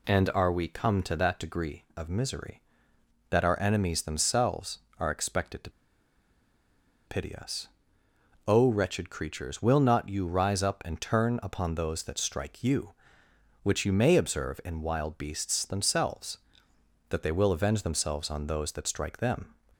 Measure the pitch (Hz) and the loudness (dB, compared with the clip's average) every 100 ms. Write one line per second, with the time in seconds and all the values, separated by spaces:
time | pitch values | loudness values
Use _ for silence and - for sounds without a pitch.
0 | - 98 92 98 90 87 85 - 113 98 | 4 4 4 4 2 2 -2 -2 0 0
1 | 90 82 90 - 82 87 80 76 _ - | 0 0 0 0 -6 -4 -6 -8 _ -12
2 | 82 95 131 - - - _ _ _ _ | -6 -4 -4 -6 -12 -16 _ _ _ _
3 | _ _ _ 87 87 87 101 107 92 80 | _ _ _ 2 4 2 2 2 0 -2
4 | - 78 - 120 117 - - - _ _ | -4 -2 0 2 0 -2 -10 -14 _ _
5 | 82 76 - 92 - - - _ _ _ | -4 -2 -2 -4 -4 -12 -14 _ _ _
6 | _ _ _ _ _ _ _ _ _ _ | _ _ _ _ _ _ _ _ _ _
7 | _ 98 85 - - - - _ _ _ | _ -6 -6 -12 -10 -10 -10 _ _ _
8 | _ _ _ _ - 110 131 104 92 - | _ _ _ _ 4 6 6 4 0 -2
9 | 85 - 78 - 65 - 107 143 131 117 | -8 -8 -8 -8 -10 0 4 6 6 4
10 | - 98 90 90 98 98 98 - - 78 | 2 -4 0 2 2 2 0 -2 -8 -8
11 | - 113 117 120 98 - 87 82 80 80 | 0 2 2 0 -4 -4 -2 0 -2 -4
12 | - - - - 69 - 120 139 98 - | -6 -6 -4 -4 -8 -4 0 0 -2 -16
13 | _ _ _ _ _ _ 101 98 104 98 | _ _ _ _ _ _ 0 2 2 4
14 | 131 175 82 - 65 - - 82 80 80 | 6 6 4 -4 -4 -6 -8 -6 -2 -2
15 | 78 76 76 76 - - - 98 - 165 | -4 -6 -8 -8 -4 -4 -2 -2 0 0
16 | 139 - - - _ _ _ _ _ _ | -2 -6 -12 -14 _ _ _ _ _ _
17 | _ 85 78 82 101 82 101 107 85 78 | _ -2 0 2 2 4 2 2 0 -2
18 | 76 76 - 76 76 78 76 - - - | -2 -4 -4 -6 -2 -2 -2 -6 -8 -6
19 | 76 - 123 - - _ _ | -6 -4 -4 -4 -8 _ _